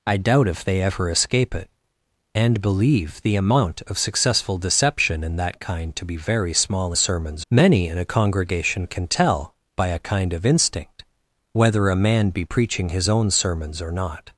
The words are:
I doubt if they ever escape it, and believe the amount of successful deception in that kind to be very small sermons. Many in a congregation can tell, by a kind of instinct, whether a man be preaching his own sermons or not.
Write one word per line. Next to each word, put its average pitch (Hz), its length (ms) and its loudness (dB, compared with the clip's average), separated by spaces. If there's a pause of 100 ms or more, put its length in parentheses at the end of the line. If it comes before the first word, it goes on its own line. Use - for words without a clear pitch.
I 101 120 0
doubt 117 300 4
if 85 160 -4
they 95 180 0
ever 95 280 -2
escape 123 440 0
it, - 160 -8 (640)
and 113 280 2
believe 101 640 0
the 107 120 2
amount 101 480 2
of - 160 -8
successful - 580 -2
deception 90 680 0
in 80 120 -4
that 87 240 -4
kind 82 360 -6
to - 100 -10
be 85 120 -6
very 92 360 -2
small 92 420 -2
sermons. 80 540 -2
Many 123 380 4
in 82 120 -4
a 87 60 -2
congregation 95 840 -2
can 90 200 -6
tell, 95 460 0 (220)
by 92 140 0
a 85 100 -2
kind 95 340 -2
of 85 120 -6
instinct, - 580 0 (500)
whether 110 360 4
a 92 60 2
man 104 360 2
be 85 140 -4
preaching 98 480 -2
his 92 180 0
own 107 220 2
sermons 80 500 -2
or 82 100 -8
not. 90 340 -6 (120)